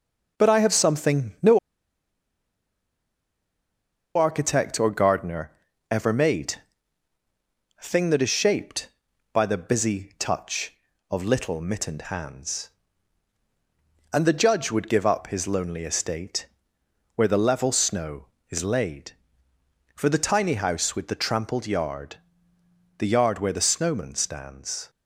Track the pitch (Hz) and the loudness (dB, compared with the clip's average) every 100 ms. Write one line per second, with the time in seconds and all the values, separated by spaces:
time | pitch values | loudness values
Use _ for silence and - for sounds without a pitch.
0 | _ _ _ _ 214 220 214 - 165 151 | _ _ _ _ 4 6 4 4 2 2
1 | 151 143 113 - 202 233 _ _ _ _ | 2 0 -2 2 6 6 _ _ _ _
2 | _ _ _ _ _ _ _ _ _ _ | _ _ _ _ _ _ _ _ _ _
3 | _ _ _ _ _ _ _ _ _ _ | _ _ _ _ _ _ _ _ _ _
4 | _ 175 160 156 147 139 - - 110 101 | _ 2 2 2 0 0 0 0 0 4
5 | 98 95 87 82 78 _ _ _ _ 110 | 4 4 0 -6 -8 _ _ _ _ 0
6 | 117 113 156 95 69 - _ _ _ _ | 0 2 2 0 -4 -12 _ _ _ _
7 | _ _ _ _ _ _ _ _ - 175 | _ _ _ _ _ _ _ _ -2 0
8 | 175 147 123 - 208 151 - - - _ | 2 2 2 2 2 2 -4 -12 -12 _
9 | _ _ _ 110 107 101 85 120 110 98 | _ _ _ 0 2 0 0 0 0 -2
10 | 95 _ - 90 - - - _ _ _ | -8 _ -4 -4 -4 -8 -8 _ _ _
11 | _ 95 95 127 - 82 85 104 - 76 | _ -4 0 -2 -2 -6 -4 -6 -6 -10
12 | - 92 73 67 71 - - _ _ _ | -8 -8 -10 -12 -10 -10 -12 _ _ _
13 | _ _ _ _ _ _ _ _ _ _ | _ _ _ _ _ _ _ _ _ _
14 | _ 143 160 151 226 214 - 110 - 107 | _ 2 2 4 2 2 0 -2 2 2
15 | 104 - - 98 98 98 87 85 82 - | 4 0 -2 -6 -2 -2 -2 -6 -4 -4
16 | - 80 92 - - _ _ _ _ _ | -4 -6 -6 -10 -10 _ _ _ _ _
17 | _ - 107 101 113 127 131 - - 95 | _ 0 2 4 2 2 0 0 -2 -2
18 | 78 71 - _ _ 85 92 123 98 71 | -6 -10 -16 _ _ -6 -2 -2 -4 -8
19 | - _ _ _ _ _ _ _ _ - | -18 _ _ _ _ _ _ _ _ -2
20 | 147 151 - 208 196 113 95 85 - - | 0 0 0 0 0 -2 -2 -2 -4 -6
21 | 90 104 - 113 - 127 110 95 78 69 | -6 -6 -2 -2 -2 -6 -4 -4 -4 -8
22 | 71 - _ _ _ _ _ _ _ _ | -14 -18 _ _ _ _ _ _ _ _
23 | 104 120 120 95 98 90 - - 170 135 | 0 2 2 0 -2 0 -2 -2 -2 -4
24 | 71 - - 73 69 67 69 - - _ | -8 -6 -6 -8 -14 -14 -12 -12 -14 _